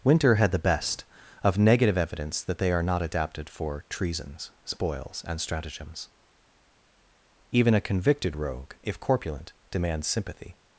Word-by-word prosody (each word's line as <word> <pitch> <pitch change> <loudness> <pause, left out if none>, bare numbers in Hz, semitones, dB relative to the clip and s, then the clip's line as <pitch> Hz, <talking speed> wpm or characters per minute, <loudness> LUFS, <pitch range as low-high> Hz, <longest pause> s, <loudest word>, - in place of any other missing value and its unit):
Winter 140 -3 +7
had 105 -4 +4
the 90 - +1
best - - +1 0.4
of 100 -1 +3
negative 110 -1 +6
evidence 80 -2 -2
that 90 +3 -4
they 90 0 +1
are 85 -1 +1
not 90 0 0
adapted 80 -1 -4
for 75 -3 -7
"treasons, 85 -4 -5
spoils, - - -5
and 85 -1 -4
stratagems." 80 -1 -7 1.4
Even 120 -1 +6
a 105 - +5
convicted 95 - +1
rogue, 75 -3 -7
if - - -5
corpulent, - - -2 0.2
demands 85 -4 -2
sympathy. - - -4
85 Hz, 140 wpm, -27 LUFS, 80-105 Hz, 1.4 s, Winter